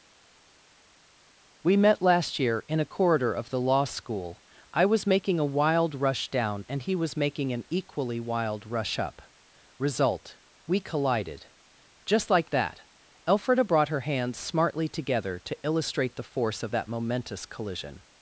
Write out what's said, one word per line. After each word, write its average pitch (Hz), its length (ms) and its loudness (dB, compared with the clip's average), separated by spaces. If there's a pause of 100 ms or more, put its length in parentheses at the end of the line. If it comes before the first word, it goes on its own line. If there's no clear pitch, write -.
(1600)
"We 190 140 6
met 208 240 6
last 175 380 4
year 117 280 0
in 156 120 0
a 151 80 0
corridor 139 480 2
of 117 160 -6
the 127 100 -2
law 131 240 2
school, 92 560 -8 (320)
I 175 140 4
was 208 180 2
making 190 340 2
a 151 60 2
wild 151 480 2
rush 135 380 -2
down 104 360 -2
and 139 140 -4
he 190 140 -2
was 165 200 -2
making 143 380 -2
an 120 160 -4
equally 135 500 -4
wild 113 460 -4
rush 110 320 -4
up. - 240 -4 (560)
Result, 131 600 -2 (280)
we 185 160 0
collided. 120 680 -2 (600)
Just 220 240 0
like 175 180 2
that," 117 320 -2 (480)
Elfreda 233 340 4
brought 156 260 4
her 147 120 -2
hands 127 380 -2
smartly 160 500 0
together 107 500 -2
to - 240 -8
illustrate 151 540 -2
the 120 80 -8
force 110 380 -2
of 110 100 -4
that 113 160 -2
momentous 117 580 -4
collision. 90 580 -10 (200)